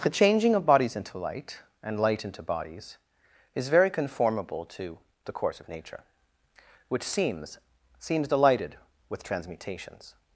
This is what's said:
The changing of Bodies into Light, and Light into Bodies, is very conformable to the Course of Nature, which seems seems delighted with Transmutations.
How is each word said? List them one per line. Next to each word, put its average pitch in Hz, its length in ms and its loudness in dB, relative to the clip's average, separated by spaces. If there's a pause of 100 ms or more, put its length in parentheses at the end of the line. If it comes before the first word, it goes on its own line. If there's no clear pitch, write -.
The - 80 2
changing 214 460 6
of 185 100 0
Bodies 135 300 6
into 98 240 -8
Light, 87 400 -8 (240)
and 110 160 -4
Light 107 260 2
into 95 160 -10
Bodies, 82 560 -8 (560)
is 131 160 -4
very 185 220 6
conformable 110 760 -2
to 85 320 -12 (280)
the - 60 -8
Course - 280 -4
of - 100 -20
Nature, 80 300 -14 (880)
which 127 140 -2
seems 101 560 -4 (400)
seems 156 280 -2
delighted 135 500 4 (320)
with 101 140 -8
Transmutations. - 920 -10 (200)